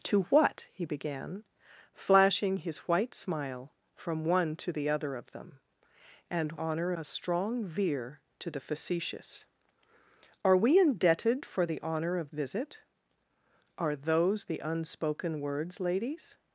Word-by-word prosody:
"To 200 -2 +3
what," 285 - +4
he 175 - -5
began, 150 +6 -6 0.5
flashing 195 0 +5
his 165 -4 -6
white 185 +8 +1
smile 140 -6 -5 0.2
from 160 -2 -4
one 170 -2 +2
to 175 - -4
the 150 -2 -2
other 150 -2 -1
of 120 - -11
them, - - -14 0.7
and 160 -3 -2
honor 160 +3 -2
a 165 -2 -5
strong 195 +9 -2
veer 150 -8 -2 0.2
to 170 - -5
the 145 -3 -6
facetious, 165 +4 -5 1.0
"are 190 -1 +7
we 240 - +6
indebted 235 - +4
for 180 -2 0
the 165 -2 -4
honor 160 +3 -2
of 160 -4 -6
visit? 160 - -5 1.0
Are 155 -3 0
those 165 +8 +1
the 160 - -4
unspoken 160 -1 -3
words, 150 +6 -4
ladies?" 195 - -3
170 Hz, 135 wpm, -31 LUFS, 150-190 Hz, 1.0 s, are